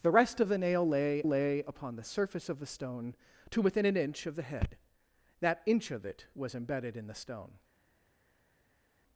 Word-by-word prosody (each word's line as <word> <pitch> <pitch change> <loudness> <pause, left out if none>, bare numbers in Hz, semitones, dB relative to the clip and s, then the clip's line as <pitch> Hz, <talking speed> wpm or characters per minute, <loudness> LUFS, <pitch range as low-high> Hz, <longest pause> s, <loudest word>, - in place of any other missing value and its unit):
The 170 - +5
rest 235 +2 +7
of 225 -4 +5
the 205 - +4
nail 175 -2 +3
lay 145 0 +2
lay 140 0 +2
upon 125 -5 -9
the 115 - -11
surface 190 - -2
of 165 -5 -3
the 145 - -9
stone 125 -2 -7 0.4
to 230 - +2
within 200 +1 +4
an 200 -1 +5
inch 150 0 -1
of 160 -1 -6
the 170 - -3
head 135 -3 -5 0.6
that 165 -1 +2
inch 220 -5 +3
of 115 -6 -7
it - - -10
was 130 -3 -6
embedded 120 -1 -5
in 110 -2 -10
the 110 - -12
stone. - - -11
145 Hz, 190 wpm, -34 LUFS, 130-185 Hz, 0.6 s, rest